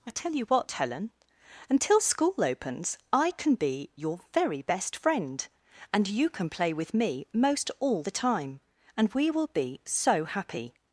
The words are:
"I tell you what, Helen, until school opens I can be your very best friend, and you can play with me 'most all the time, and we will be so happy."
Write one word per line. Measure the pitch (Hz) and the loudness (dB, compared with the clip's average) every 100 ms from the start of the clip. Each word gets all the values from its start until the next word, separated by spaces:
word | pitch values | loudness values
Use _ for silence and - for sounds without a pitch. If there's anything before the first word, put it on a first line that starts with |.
| - | -10
"I | |
tell | - 349 | -8 -4
you | 302 | -4
what, | 220 262 - | 2 2 2
Helen, | - 127 123 220 _ _ _ - - - | -4 -4 -2 -8 _ _ _ -20 -20 0
until | 269 - 427 | 0 6 4
school | - - 330 381 | 4 2 0 2
opens | 151 127 135 123 165 - _ | -2 -2 -6 -6 -8 -8 _
I | 262 330 | 2 2
can | - 311 | 0 2
be | 254 143 135 - | 2 2 -2 -10
your | - 156 175 _ | -6 -6 -6 _
very | 330 330 143 | 0 0 -2
best | 139 185 - | -2 -2 -4
friend, | - 311 302 143 135 - _ _ - - | -2 0 0 -2 -6 -12 _ _ -20 -2
and | 208 196 | 0 2
you | 208 320 | 0 -2
can | - 165 | -2 -6
play | - 175 | 0 -2
with | 156 165 | 0 -2
me | 220 220 131 - | 0 0 -4 -4
'most | 220 269 285 - - | 2 2 2 -4 -2
all | 277 190 | 0 0
the | 151 | -2
time, | - 254 208 139 135 _ _ _ - | -2 0 0 -4 -12 _ _ _ 0
and | 220 | 0
we | 262 311 | 2 0
will | 311 311 | 0 0
be | - 127 135 | -2 -2 -6
so | - - - 185 | -6 0 2 2
happy." | 160 202 - - 240 _ _ | 0 -6 -6 -8 -10 _ _